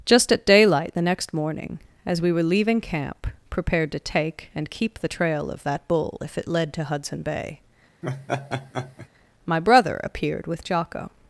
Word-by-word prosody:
Just 240 0 +7
at 235 - +3
daylight 200 -6 +7
the 175 - 0
next 180 +1 -1
morning, 155 +3 -5 0.3
as 175 -2 -1
we 175 - +4
were 170 0 +1
leaving 215 +7 +3
camp, 160 -9 -7 0.2
prepared 165 -4 -1
to 145 - -5
take 160 0 -3
and 150 - -6
keep 225 -1 -4
the 165 - -3
trail 160 -1 -1
of - - -10
that 145 -1 -4
bull 165 -3 -1
if 150 - -10
it - - -5
led 165 -3 -1
to 160 -2 -5
Hudson 145 -1 -6
Bay, - - -6 1.8
my 165 0 0
brother 240 +9 +6
appeared 155 -6 -4
with 170 -1 -6
Jocko. 170 -2 -3
170 Hz, 170 wpm, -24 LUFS, 155-190 Hz, 1.8 s, Just